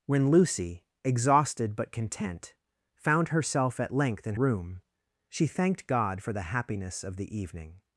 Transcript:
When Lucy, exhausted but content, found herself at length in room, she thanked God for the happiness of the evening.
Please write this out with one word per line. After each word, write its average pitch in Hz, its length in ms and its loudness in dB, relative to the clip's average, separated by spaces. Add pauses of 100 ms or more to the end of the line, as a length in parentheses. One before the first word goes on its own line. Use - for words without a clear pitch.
When 139 240 4
Lucy, 95 560 4 (180)
exhausted 127 720 2
but 113 160 -4
content, 104 640 -6 (400)
found 160 340 2
herself 143 500 0
at 123 140 -4
length 127 340 0
in 104 80 -4
room, 95 480 -2 (480)
she 160 180 0
thanked 185 400 -2
God 104 340 0
for 107 140 -6
the 98 100 -4
happiness 98 600 -6
of 95 140 -10
the 101 180 -8
evening. 87 480 -10 (140)